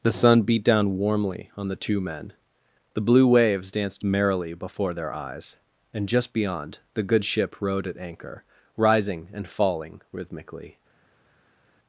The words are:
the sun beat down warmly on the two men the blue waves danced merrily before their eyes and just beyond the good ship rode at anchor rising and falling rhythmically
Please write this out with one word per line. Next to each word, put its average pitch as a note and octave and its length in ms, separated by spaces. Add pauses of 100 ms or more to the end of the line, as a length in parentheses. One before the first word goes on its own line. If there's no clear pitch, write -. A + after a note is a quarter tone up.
the A#2 80
sun A#2 300
beat A2 220
down G#2 340
warmly G2+ 580
on G2+ 120
the F#2+ 80
two G2+ 260
men E2+ 320 (640)
the A2 60
blue B2 260
waves G#2+ 440
danced G2+ 320
merrily G2 520
before F#2 400
their E2 180
eyes C#2 440 (360)
and G2+ 160
just A#2+ 240
beyond F2+ 460 (160)
the A2 80
good G#2 240
ship - 340
rode G2 260
at F2+ 120
anchor F2 440 (360)
rising G#2 560
and F#2+ 120
falling E2+ 540 (100)
rhythmically D#2+ 680 (1120)